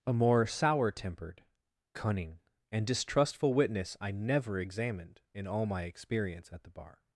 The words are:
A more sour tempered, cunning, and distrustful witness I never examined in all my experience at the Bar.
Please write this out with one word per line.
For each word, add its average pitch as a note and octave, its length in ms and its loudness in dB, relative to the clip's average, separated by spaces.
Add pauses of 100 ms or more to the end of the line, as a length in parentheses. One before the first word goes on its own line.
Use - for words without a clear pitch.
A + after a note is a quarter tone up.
A C3 60 2
more A#2 340 6
sour D3 440 2
tempered, E2+ 520 -10 (500)
cunning, F2+ 460 -2 (320)
and A2 160 0
distrustful C#3+ 640 2
witness A2 480 2
I G2+ 80 -4
never A2 480 0
examined F#2 640 -6 (100)
in G2 140 -8
all G#2+ 220 0
my F#2+ 160 -2
experience F2 680 -4
at E2 120 -14
the E2 80 -20
Bar. D#2 320 -16 (120)